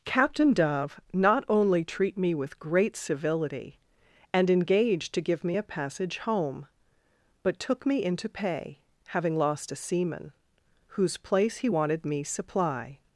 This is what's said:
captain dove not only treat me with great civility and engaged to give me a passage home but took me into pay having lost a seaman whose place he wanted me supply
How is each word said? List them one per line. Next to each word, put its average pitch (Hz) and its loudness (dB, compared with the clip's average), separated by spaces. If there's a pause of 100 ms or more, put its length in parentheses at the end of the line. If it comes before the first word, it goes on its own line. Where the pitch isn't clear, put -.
captain 294 2
dove 147 0 (140)
not 202 4
only 202 4
treat - -2
me 180 0
with 139 -6
great 180 0
civility 151 -4 (540)
and 185 4
engaged 190 2
to 180 -2
give 170 -2
me 175 -2
a 208 -2
passage 165 -6
home 147 -4 (760)
but 185 0
took - -2
me 277 2
into 180 -2
pay 175 -6 (280)
having 165 0
lost 147 0
a 127 -8
seaman 170 -4 (560)
whose 185 0
place 208 0
he 247 0
wanted 160 0
me 147 -2
supply 139 -4 (160)